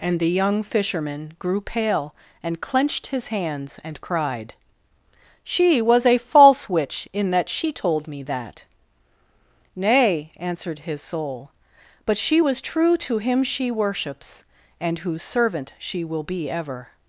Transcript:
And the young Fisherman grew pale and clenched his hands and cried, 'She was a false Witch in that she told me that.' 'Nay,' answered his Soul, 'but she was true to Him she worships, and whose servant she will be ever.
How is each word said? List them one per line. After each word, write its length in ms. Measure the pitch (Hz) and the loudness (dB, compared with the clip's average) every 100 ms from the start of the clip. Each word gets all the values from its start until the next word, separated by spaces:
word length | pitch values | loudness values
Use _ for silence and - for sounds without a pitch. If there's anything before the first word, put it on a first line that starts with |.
And 160 | 175 175 | -2 0
the 80 | 170 | 0
young 320 | 180 196 208 | 2 2 0
Fisherman 720 | 208 214 196 170 151 147 156 160 | 0 -2 0 -4 -4 -8 -10 -8
grew 240 | 180 196 | -2 -2
pale 540 | 202 233 220 180 147 _ - _ | -2 -4 0 -2 -4 _ -20 _
and 180 | 170 165 | -6 -6
clenched 480 | - 262 285 - - | -2 0 0 -2 -4
his 140 | 262 - | -6 -4
hands 520 | 214 170 143 139 - | -4 -4 -4 -8 -12
and 180 | 160 151 | -12 -12
cried, 540 | - 170 147 123 110 - _ _ _ _ _ _ _ _ | -4 -2 -2 -4 -10 -16 _ _ _ _ _ _ _ _
'She 360 | - - 359 277 | -6 2 4 4
was 280 | 226 240 240 | 4 4 6
a 100 | 240 | 2
false 500 | - 294 277 269 - | 4 10 10 8 0
Witch 400 | 175 143 - - | 0 0 -6 -6
in 160 | 202 196 | -4 0
that 180 | 180 - | 0 0
she 240 | - 320 | -2 -4
told 360 | 294 180 156 151 | -2 0 0 -4
me 160 | 143 | -10
that.' 420 | 135 127 113 - - _ _ _ _ _ _ _ _ _ _ | -6 -6 -6 -14 -20 _ _ _ _ _ _ _ _ _ _
'Nay,' 560 | - 190 262 240 165 156 - | -4 2 4 4 0 -6 -8
answered 420 | 175 170 175 151 | -6 -6 -6 -8
his 240 | 165 147 | -8 -8
Soul, 480 | - 165 151 127 135 _ _ _ - _ - | -6 -6 -6 -8 -14 _ _ _ -20 _ -2
'but 120 | 208 | 0
she 220 | - 320 | 2 4
was 240 | 302 254 | 4 0
true 340 | - 320 339 339 | -4 2 2 2
to 180 | - 226 | 0 -2
Him 260 | 220 254 | 0 0
she 280 | 262 - 254 | 0 -2 -2
worships, 760 | 220 208 190 - 139 - - _ _ _ _ | 0 -2 -2 -8 -10 -14 -16 _ _ _ _
and 200 | 170 170 | -4 -2
whose 240 | 185 165 | -4 -6
servant 500 | - 247 233 170 131 - | -4 0 0 0 -8 -12
she 240 | - 180 | -8 -6
will 200 | 165 160 | -4 -6
be 240 | 151 185 151 | -4 -4 -4
ever. 380 | 170 151 127 123 _ | -4 -6 -10 -12 _